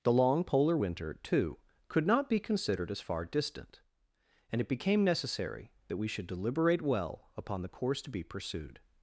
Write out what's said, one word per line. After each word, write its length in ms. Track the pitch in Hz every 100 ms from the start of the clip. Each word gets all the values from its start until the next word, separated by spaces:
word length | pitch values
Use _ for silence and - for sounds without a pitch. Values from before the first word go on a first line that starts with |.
The 80 | 123
long 320 | 123 127 151
polar 340 | 175 139 151
winter, 400 | 165 95 87 78
too, 420 | - - 165 85 - _ _ _
could 180 | 165 160
not 220 | 247 277
be 100 | 214
considered 520 | - 208 - 92 85
as 100 | 101
far 240 | - 82
distant, 560 | 85 147 143 - 57 - _ _ _ _ _ _ _
and 100 | 117
it 80 | -
became 340 | 127 190 208
necessary 680 | 196 170 135 - 92 57 - _ _
that 80 | 92
we 100 | 107
should 200 | - 90
deliberate 540 | 90 104 147 165 170
well 500 | 147 110 82 - _ -
upon 260 | - 95
the 60 | 90
course 320 | - 127 139
to 80 | -
be 120 | 101
pursued. 560 | 82 98 - 82 76 - _ _